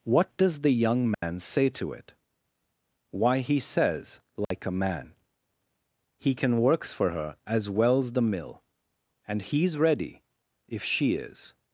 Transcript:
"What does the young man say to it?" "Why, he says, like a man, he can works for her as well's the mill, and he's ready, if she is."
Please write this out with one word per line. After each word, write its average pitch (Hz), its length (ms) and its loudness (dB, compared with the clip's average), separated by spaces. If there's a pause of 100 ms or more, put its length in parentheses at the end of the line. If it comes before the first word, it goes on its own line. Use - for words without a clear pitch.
"What 143 340 2
does 170 240 2
the 147 100 4
young 120 380 2
man 87 300 -4
say 135 300 0
to 85 240 -6
it?" - 200 -16 (960)
"Why, 120 280 2
he 139 200 0
says, 95 640 -2 (140)
like 104 300 -6
a 95 60 -2
man, 90 420 -4 (1040)
he 135 160 0
can 123 260 0
works 143 340 0
for 95 160 0
her 78 360 -6
as 107 240 -2
well's 120 420 2
the 123 100 0
mill, 90 400 -4 (680)
and 104 140 -4
he's 156 360 0
ready, 143 460 0 (440)
if 107 160 -8
she 123 320 0
is." - 380 -12 (200)